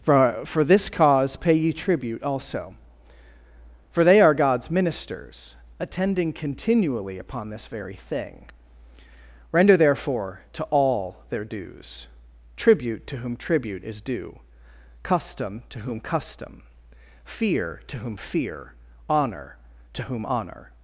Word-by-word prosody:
For, 140 -4 +5
for 155 - +1
this 195 +7 +5
cause 135 -4 +4
pay 165 -1 +3
ye 160 +1 +3
tribute 155 - -2
also; 140 -1 -5 1.2
for 170 - +4
they 185 +5 +9
are 160 -7 +9
God's 135 -3 +1
ministers, 170 - -4 0.2
attending 180 -3 -1
continually 140 - -1
upon 105 +3 -10
this 105 +1 -11
very 100 -4 -10
thing. 95 - -9 1.0
Render 190 +4 +8
therefore 135 - +1
to 155 - -5
all 130 - +1
their 105 - -5
dues: 65 - -12 0.5
tribute 120 - +3
to 140 - -7
whom 120 0 -7
tribute 115 - -2
is 110 -2 -10
due; 125 +2 -7 0.6
custom, 105 +3 -3
to 125 - -11
whom 115 0 -7
custom; - - -6 0.6
fear, - - -3
to - - -8
whom 115 -4 -8
fear; 65 -7 -6 0.4
honor, 100 - -1 0.3
to - - -6
whom 120 -4 -6
honor. - - -5
135 Hz, 125 wpm, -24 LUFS, 105-160 Hz, 1.2 s, they